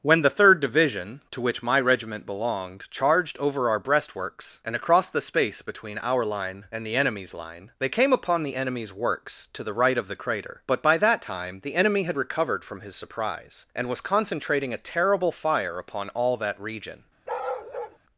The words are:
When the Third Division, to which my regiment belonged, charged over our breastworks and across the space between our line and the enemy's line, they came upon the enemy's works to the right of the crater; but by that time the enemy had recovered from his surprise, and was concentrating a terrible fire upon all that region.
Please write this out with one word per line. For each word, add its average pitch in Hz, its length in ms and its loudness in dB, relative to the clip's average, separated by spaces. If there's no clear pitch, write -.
When 156 200 6
the 139 80 6
Third 190 280 8
Division, 131 680 0
to - 100 -8
which 120 220 0
my 123 180 2
regiment 113 460 2
belonged, 98 640 -4
charged 156 480 2
over 139 320 0
our 107 80 2
breastworks 104 880 -4
and 113 100 -4
across 170 360 4
the 147 100 0
space 127 400 -2
between 104 380 -10
our 123 260 0
line 98 460 -4
and 113 120 -8
the 110 120 -4
enemy's 110 400 0
line, 82 420 -12
they 135 120 -2
came 262 220 4
upon 175 300 2
the 143 140 -4
enemy's 127 360 -4
works - 600 -4
to 117 100 -10
the 104 120 -6
right 123 240 4
of 98 80 -6
the 98 80 -8
crater; - 500 -6
but 127 160 2
by 156 160 6
that 208 240 4
time 92 440 -6
the 139 120 -6
enemy 202 280 2
had 160 140 -2
recovered 131 480 -2
from 98 180 -12
his 101 140 -12
surprise, - 800 -8
and 123 160 -4
was 123 120 -4
concentrating 147 720 0
a - 120 -8
terrible 180 460 0
fire 101 480 -2
upon 101 300 -8
all 123 300 0
that 101 220 -4
region. 104 440 -10